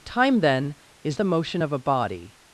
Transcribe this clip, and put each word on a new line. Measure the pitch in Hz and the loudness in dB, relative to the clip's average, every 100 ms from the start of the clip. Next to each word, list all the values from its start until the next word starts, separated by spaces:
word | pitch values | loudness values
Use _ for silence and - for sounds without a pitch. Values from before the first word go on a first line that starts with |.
Time | - 233 262 240 | -6 0 2 4
then | 156 131 139 147 - _ | 4 2 -2 -8 -20 _
is | 156 139 | -8 -2
the | |
motion | 196 165 160 180 | 0 0 -2 -4
of | 156 | -2
a | 143 | -2
body. | 135 131 107 92 90 - _ | 0 0 -2 -6 -14 -20 _